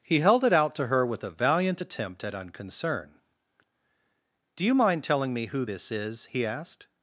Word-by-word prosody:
He 160 Hz, -3 st, +2 dB
held 215 Hz, -, +6 dB
it 250 Hz, -, +5 dB
out 155 Hz, -2 st, +4 dB
to 140 Hz, -4 st, -2 dB
her 130 Hz, 0 st, +3 dB
with 115 Hz, -3 st, -5 dB
a -, -, -5 dB
valiant 175 Hz, -, +1 dB
attempt 100 Hz, -, -6 dB
at 105 Hz, -, -6 dB
unconcern. 95 Hz, 0 st, -6 dB, 1.4 s
"Do 180 Hz, -, -3 dB
you 245 Hz, -, +4 dB
mind 200 Hz, -, +4 dB
telling 135 Hz, -3 st, 0 dB
me 115 Hz, -1 st, -3 dB
who 135 Hz, +1 st, -3 dB
this 100 Hz, -7 st, -5 dB
is?" 110 Hz, +1 st, -6 dB
he 125 Hz, -2 st, -3 dB
asked. 165 Hz, -, -7 dB
135 Hz, 190 wpm, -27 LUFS, 110-175 Hz, 1.4 s, held